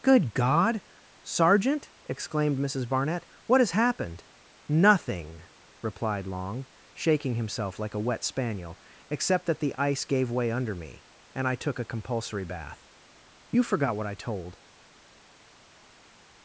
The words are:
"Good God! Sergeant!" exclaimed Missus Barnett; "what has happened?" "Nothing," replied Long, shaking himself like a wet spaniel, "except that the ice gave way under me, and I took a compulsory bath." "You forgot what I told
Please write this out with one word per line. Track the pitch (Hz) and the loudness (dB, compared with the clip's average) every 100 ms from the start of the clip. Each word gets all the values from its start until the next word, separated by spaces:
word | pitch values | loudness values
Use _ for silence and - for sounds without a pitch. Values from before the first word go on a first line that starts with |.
"Good | 269 262 131 | 8 6 6
God! | - 123 151 202 226 - - - - | 2 4 4 2 -2 -8 -20 -20 -20
Sergeant!" | - - 165 202 226 294 - - - | -8 2 6 6 4 -2 -6 -16 -10
exclaimed | 135 - 151 151 135 | -8 -4 0 0 0
Missus | 139 135 120 | -2 -2 -2
Barnett; | 131 139 170 - - | 0 0 -4 -8 -16
"what | - 262 | 2 4
has | 226 | 6
happened?" | 190 240 - 90 85 - - - - - | 4 2 0 -6 -6 -16 -20 -20 -20 0
"Nothing," | 151 202 196 - 92 78 82 85 - - - | 6 6 6 2 -6 -6 -14 -18 -20 -20 -8
replied | 110 - 113 101 | -8 -2 -2 -2
Long, | 92 92 92 117 135 - - | -4 -6 -6 -6 -10 -18 -20
shaking | - 160 151 135 | -4 0 0 0
himself | 117 110 - 101 - | -2 -4 -4 -6 -4
like | 107 | -6
a | 107 | -2
wet | 113 120 | -2 -2
spaniel, | - - 123 101 85 82 - - - | -4 -4 -4 -4 -8 -14 -20 -20 -10
"except | 147 - 180 | -6 0 0
that | - 151 | 0 -2
the | 143 - | -2 0
ice | 143 139 | -2 -2
gave | - 135 127 | 0 0 0
way | 120 120 | 0 0
under | 120 120 | -2 -2
me, | 92 78 - - - - | -6 -10 -14 -20 -20 -12
and | 127 131 | -4 -4
I | |
took | 127 151 131 | -2 -4 -4
a | |
compulsory | 117 117 - 117 - 104 | -6 -6 -4 -4 -4 -6
bath." | 87 87 71 - - - - - - - - | -6 -8 -10 -14 -20 -20 -20 -20 -20 -20 -2
"You | 233 | 0
forgot | 240 170 135 | 2 0 0
what | 104 104 | -2 -4
I | |
told | 101 - 101 87 - - - - - - - - - - - - - - - - - - - | -6 -6 -6 -6 -14 -20 -20 -20 -20 -20 -20 -20 -20 -20 -20 -20 -20 -20 -20 -20 -20 -20 -20